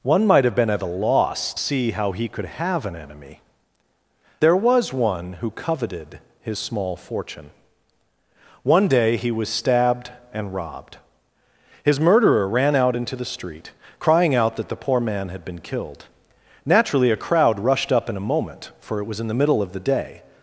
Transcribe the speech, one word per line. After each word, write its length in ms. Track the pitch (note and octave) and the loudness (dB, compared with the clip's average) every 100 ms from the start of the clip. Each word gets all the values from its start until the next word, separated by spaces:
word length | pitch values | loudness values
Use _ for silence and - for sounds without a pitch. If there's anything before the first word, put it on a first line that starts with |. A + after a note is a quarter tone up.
One 220 | C3 F3 | 4 4
might 200 | A3 D#3+ | 6 6
have 100 | B2 | 4
been 140 | G2+ A2+ | 2 2
at 120 | G#2 | 0
a 60 | F#2 | -2
loss 640 | F#2 G#2+ C3 E2 - - - | -2 0 2 2 -2 -8 -8
see 360 | - C#3 A#2+ | -4 -2 -2
how 200 | F#2+ G2+ | -2 -4
he 160 | F#2+ A2+ | -2 -6
could 180 | - F2+ | -6 -10
have 400 | - F3 F3 G#2+ | -6 -4 -4 -4
an 100 | E2+ | -10
enemy, 460 | D2 D2 C#2 D#2 _ _ _ _ _ _ _ _ _ _ | -12 -16 -18 -20 _ _ _ _ _ _ _ _ _ _
there 160 | D#3 F#3 | 4 4
was 360 | A3+ B3+ F#3 | 4 2 0
one 400 | C3+ A2+ F2+ F2 E2+ | -2 0 0 -6 -6
who 120 | A2+ | -8
coveted 680 | - - D#3+ A2+ F2 D2+ D2+ _ _ | -6 -4 -2 -4 -6 -10 -18 _ _
his 180 | - G#2+ | -8 -8
small 400 | - A2 F#2 F2 | -6 -4 -4 -6
fortune. 540 | - A2 F#2 - D2 _ _ _ _ _ _ _ _ _ _ - | -6 -8 -8 -14 -18 _ _ _ _ _ _ _ _ _ _ -6
One 260 | C3 F3 G3+ | 2 4 6
day 280 | C3 A2+ A2+ | 4 4 0
he 140 | A#2+ | -2
was 180 | A2+ G#2+ | -2 -4
stabbed 600 | - C3 B2 B2 B2 - - - | -2 2 2 2 0 -6 -20 -12
and 220 | G#2+ G#2 | -8 -6
robbed. 420 | F#2 E2 C#2 - - _ _ _ _ _ _ _ - | -6 -8 -12 -16 -20 _ _ _ _ _ _ _ -4
His 180 | D3 C#3 | 0 2
murderer 480 | D#3+ A3 G#3 A#2 G2 | 4 6 6 4 2
ran 260 | A#2 C#3+ | 0 2
out 220 | C#3+ B2+ B2 | 2 2 0
into 200 | A#2+ B2 | -6 -6
the 100 | B2 | -8
street, 460 | - F#2 D#2 - _ - _ | -8 -10 -12 -18 _ -20 _
crying 360 | - E3 F3 | 2 4 4
out 220 | B2+ A2+ - | 2 2 -2
that 140 | G#2 | -6
the 60 | A2+ | -6
poor 240 | - B2+ | 0 0
man 280 | A#2 G2+ F#2+ | 0 -4 -6
had 160 | F#2 | -8
been 160 | E2+ F2 | -10 -12
killed. 460 | - B2+ E2 - - _ _ _ _ - | -8 -8 -8 -12 -20 _ _ _ _ -12
Naturally 460 | C3+ G3 A3+ C#3 B2+ | 2 2 4 2 4
a 60 | G#2+ | 2
crowd 420 | - E3 C3+ G2+ | 0 2 4 2
rushed 340 | A2+ C3+ - | 0 0 2
up 160 | B2 A#2+ | 0 0
in 80 | G2+ | -6
a 140 | G#2 | -2
moment, 400 | D3+ F#2 E2+ - - | -2 -4 -10 -18 -18
for 200 | - G#2+ | -8 -6
it 60 | G#2 | -4
was 140 | G#2+ | -6
in 60 | A2+ | -4
the 120 | A#2 | 0
middle 220 | D3 B2+ | 2 2
of 120 | F#2+ | 0
the 80 | F#2 | -2
day. 420 | F#2 C3 - - - _ | 0 -2 -2 -14 -20 _